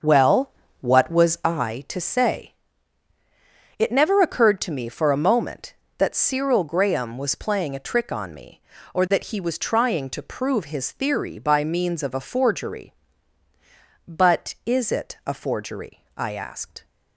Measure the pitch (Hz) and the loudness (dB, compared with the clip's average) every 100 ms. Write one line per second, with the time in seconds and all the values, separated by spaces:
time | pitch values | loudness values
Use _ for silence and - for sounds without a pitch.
0 | 151 143 135 208 277 _ _ _ 123 127 | 6 6 6 4 0 _ _ _ 4 4
1 | 127 165 170 165 165 165 113 120 - 180 | 4 4 4 2 -2 -2 -4 -4 -8 -8
2 | - - 240 80 - _ _ _ _ _ | -4 0 0 -2 -10 _ _ _ _ _
3 | _ _ _ _ _ _ _ _ 220 254 | _ _ _ _ _ _ _ _ 0 2
4 | 311 392 370 - 226 196 - 139 117 - | 4 4 2 4 4 4 -4 -4 -6 0
5 | 151 139 170 240 123 - - _ _ _ | 2 4 4 2 0 -10 -16 _ _ _
6 | 196 - - 254 277 240 156 170 202 147 | 0 0 -2 -2 2 0 2 0 2 0
7 | 117 120 139 - - 202 156 135 - 147 | -4 -6 -6 -4 -2 -2 -2 -6 -4 -4
8 | - 120 92 76 62 - _ - - 180 | -2 -6 -6 -10 -18 -20 _ -20 -6 -2
9 | 185 196 - 208 170 - - 226 247 175 | 0 0 0 -4 -4 -6 -2 0 0 -2
10 | 135 - - - 262 254 143 147 - - | -4 -10 -12 -4 0 0 -2 -6 -6 -4
11 | 277 262 107 87 139 147 151 175 180 170 | -2 -2 -4 -4 0 2 2 -2 -2 -2
12 | 135 131 - 254 262 170 117 78 52 _ | -4 -6 -4 0 0 0 -6 -8 -12 _
13 | _ _ _ _ _ _ _ _ _ _ | _ _ _ _ _ _ _ _ _ _
14 | - 160 180 170 - - - 254 226 117 | -18 2 4 4 -2 -10 -2 -2 0 -4
15 | - - - 139 139 113 104 104 85 _ | -4 -10 -8 -6 -2 -4 -4 -10 -10 _
16 | _ - 117 104 - - - - _ _ | _ -8 -6 -6 -10 -12 -14 -16 _ _
17 | _ | _